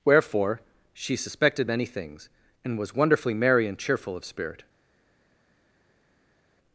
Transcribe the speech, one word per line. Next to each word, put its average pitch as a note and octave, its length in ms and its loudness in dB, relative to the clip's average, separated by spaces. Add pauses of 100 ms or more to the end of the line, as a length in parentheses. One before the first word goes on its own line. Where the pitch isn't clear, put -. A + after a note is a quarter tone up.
Wherefore A2+ 580 2 (320)
she - 220 -6
suspected C3+ 540 -2
many A#2 180 -2
things, D2+ 440 -12 (340)
and A#2+ 140 -4
was G#2 180 -8
wonderfully C#3+ 380 2
merry A#2+ 340 2
and G2 100 -8
cheerful A2+ 380 -4
of E2+ 100 -12
spirit. - 380 -10 (2000)